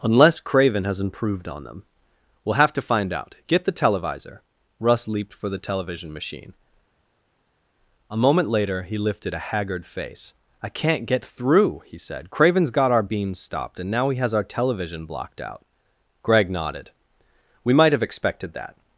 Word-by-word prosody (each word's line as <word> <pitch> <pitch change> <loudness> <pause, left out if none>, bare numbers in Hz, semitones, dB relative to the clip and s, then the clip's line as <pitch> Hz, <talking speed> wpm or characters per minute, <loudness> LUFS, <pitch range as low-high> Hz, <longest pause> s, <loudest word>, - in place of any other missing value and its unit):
"Unless 145 +8 +7
Craven 135 -8 +3
has 100 -1 -2
improved 100 -1 -4
on 75 -3 -10
them." - - -16 0.6
"We'll 145 - +2
have 150 0 +6
to 140 - -2
find 105 -8 0
out. 75 - -7
Get - - +2
the - - +2
televisor." - - -1 0.4
Russ 120 0 +2
leaped 105 -1 -5
for 100 - -6
the 95 - -5
television 90 -4 -6
machine. 75 - -10 1.6
A 110 - -8
moment 145 +9 +4
later 100 -4 0
he 105 +3 -6
lifted 105 -2 -3
a - - -7
haggard 95 -5 -3
face. - - -10 0.3
"I - - -7
can't 155 -7 -1
get 130 0 0
through," 155 +12 +2
he - - -17
said. 85 +8 -11
"Craven's 170 -1 +5
got 130 +2 +3
our 115 -3 +4
beams 100 -2 -4
stopped - - -7
and 90 +2 -6
now 125 +4 +1
he 135 - -1
has 125 -3 -1
our 105 -1 +2
television 95 -9 -3
blocked - - -10
out." - - -11 0.6
Greg 110 -4 +5
nodded. 80 -5 -6 0.7
"We 125 +2 +3
might 155 0 +8
have 145 - +2
expected - - -3
that. - - -10
110 Hz, 170 wpm, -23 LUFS, 95-130 Hz, 1.6 s, might